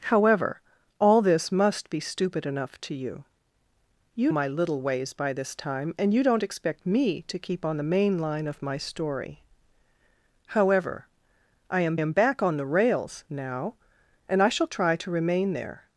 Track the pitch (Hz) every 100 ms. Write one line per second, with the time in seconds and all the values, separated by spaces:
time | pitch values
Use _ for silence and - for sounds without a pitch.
0 | - 220 214 208 - - _ _ _ _
1 | 208 226 196 165 - 185 208 - - 156
2 | - - 185 165 147 139 127 - - 139
3 | 127 95 - _ _ _ _ _ _ _
4 | _ - 269 151 139 147 170 143 135 131
5 | 131 - 143 131 131 - 151 135 151 -
6 | 202 220 269 226 202 - 165 151 180 220
7 | 262 151 - 180 - 180 160 156 147 185
8 | 202 185 156 151 151 143 139 139 - -
9 | 156 135 - 147 _ _ _ _ _ _
10 | _ _ _ _ _ 220 196 196 175 -
11 | - _ _ _ _ _ _ 185 165 160
12 | 156 165 240 269 185 151 135 170 240 160
13 | 87 - _ 139 131 127 180 - _ _
14 | _ _ - 190 202 - 320 - 175 165
15 | - 170 165 180 196 143 - - _